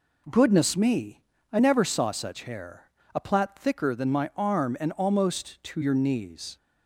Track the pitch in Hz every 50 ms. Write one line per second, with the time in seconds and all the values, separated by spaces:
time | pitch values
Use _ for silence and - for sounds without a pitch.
0 | _ _ _ _ _ 151 131 220 269 254 202 175 143 - - 175 208 247 233 151
1 | 107 104 - _ _ _ _ _ _ _ - 208 247 269 277 254 190 - - -
2 | 127 107 101 - - 95 90 - - 123 120 104 87 87 - - _ _ _ _
3 | _ _ _ 156 _ - 208 196 196 - _ - - 277 277 - 156 139 123 113
4 | 131 131 135 143 143 151 _ - 202 208 208 175 139 123 123 - 156 156 - -
5 | 190 196 202 202 196 180 170 - - - - _ - - - 165 147 139 135 135
6 | 135 139 135 117 101 87 82 - - - - _ _ _ _ _ _